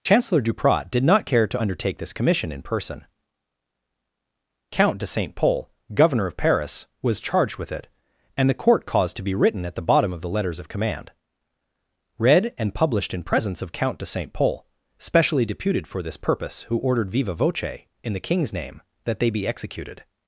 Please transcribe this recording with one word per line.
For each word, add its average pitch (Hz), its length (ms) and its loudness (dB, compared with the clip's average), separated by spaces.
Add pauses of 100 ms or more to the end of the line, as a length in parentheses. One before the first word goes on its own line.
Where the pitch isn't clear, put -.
Chancellor 196 380 4
Duprat 110 480 2
did 123 140 2
not 175 240 4
care 117 180 4
to 104 160 -4
undertake 98 400 -2
this - 140 -6
commission 117 400 0
in 69 100 -10
person. - 420 -4 (1700)
Count 180 280 2
de 101 80 -2
Saint - 280 -2
Pol, 87 360 0 (220)
governor 123 340 4
of 87 100 -6
Paris, 90 500 0 (160)
was 113 160 0
charged - 380 0
with 90 160 -8
it, - 160 -10 (480)
and 135 120 4
the 131 120 0
court - 260 4
caused 95 300 2
to 98 60 -6
be 95 120 0
written 110 300 0
at 87 100 -6
the 87 80 -6
bottom 104 300 2
of 85 80 -8
the 87 80 -6
letters 90 320 -2
of 82 80 -14
command, 101 420 -6 (1040)
"Read 156 400 4
and 104 180 -2
published 131 380 0
in 87 120 -6
presence 110 360 -2
of 87 120 -8
Count - 260 -4
de - 80 -6
Saint - 260 -4
Pol, 113 320 0 (340)
specially 151 460 2
deputed 135 400 -2
for - 160 -6
this 80 160 -6
purpose, - 460 -2
who 117 140 -2
ordered 120 340 0
viva 101 240 0
voce, 90 500 -4 (200)
in 113 80 -4
the 95 140 -6
king's 170 260 0
name, 78 280 -8 (220)
that 113 160 -2
they 117 120 2
be 101 180 -2
executed." - 560 -8 (220)